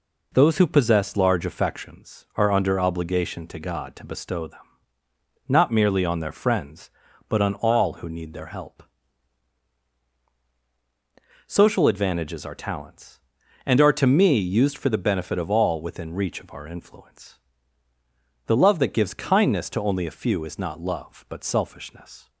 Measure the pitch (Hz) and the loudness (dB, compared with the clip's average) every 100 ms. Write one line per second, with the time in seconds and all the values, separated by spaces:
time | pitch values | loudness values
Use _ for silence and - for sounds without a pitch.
0 | _ _ _ 127 151 - 180 147 117 107 | _ _ _ 4 4 6 4 4 4 2
1 | 98 101 92 92 87 - 90 - - 80 | 2 2 4 2 -2 -2 -4 -4 -16 -18
2 | - - _ - 104 98 95 95 92 90 | -20 -20 _ 0 2 2 2 0 0 -2
3 | 87 90 87 - 82 82 87 82 67 - | -2 -2 -2 -8 -12 -10 -6 -6 -8 -14
4 | 90 - - 87 80 - - _ _ _ | -12 -12 -6 -6 -6 -12 -20 _ _ _
5 | _ _ _ _ - 139 170 113 104 95 | _ _ _ _ 0 2 2 2 2 2
6 | 87 85 78 - 123 113 73 80 - _ | 0 -2 -4 -4 -2 -2 -4 -16 -20 _
7 | _ _ _ 110 101 98 113 117 92 - | _ _ _ 0 0 0 0 2 0 -4
8 | 87 82 80 78 80 98 78 - - _ | -10 -8 -10 -10 -10 -12 -12 -18 -20 _
9 | _ _ _ _ _ _ _ _ _ _ | _ _ _ _ _ _ _ _ _ _
10 | _ _ _ _ _ _ _ _ _ _ | _ _ _ _ _ _ _ _ _ _
11 | _ _ _ _ _ - 214 208 139 98 | _ _ _ _ _ 2 4 4 2 2
12 | 98 85 76 82 76 73 - 82 73 - | 0 0 -4 -8 -10 -10 -8 -8 -10 -20
13 | - _ _ _ _ _ - 135 147 143 | -20 _ _ _ _ _ 0 4 4 4
14 | 127 143 196 123 90 101 143 - 131 107 | 2 4 4 2 2 2 2 0 -4 -2
15 | 98 95 - 90 85 110 101 80 82 - | 0 -2 -2 -4 0 0 0 -2 -6 -8
16 | 82 87 95 - - 71 76 87 - - | -8 -4 -4 -6 -14 -16 -10 -12 -12 -20
17 | - - - _ _ _ _ _ _ _ | -20 -20 -20 _ _ _ _ _ _ _
18 | _ _ _ _ - 113 190 175 127 - | _ _ _ _ -2 4 4 2 0 0
19 | 101 - - 196 185 98 - 117 104 95 | -2 -4 0 2 4 0 -4 -4 -2 -2
20 | 85 - 127 92 78 - 87 78 90 85 | -4 -4 -2 -2 -4 -6 -8 -6 -6 -6
21 | - - _ 78 - 117 87 - - - | -8 -20 _ -12 -4 -4 -4 -10 -18 -20
22 | - - _ _ | -20 -20 _ _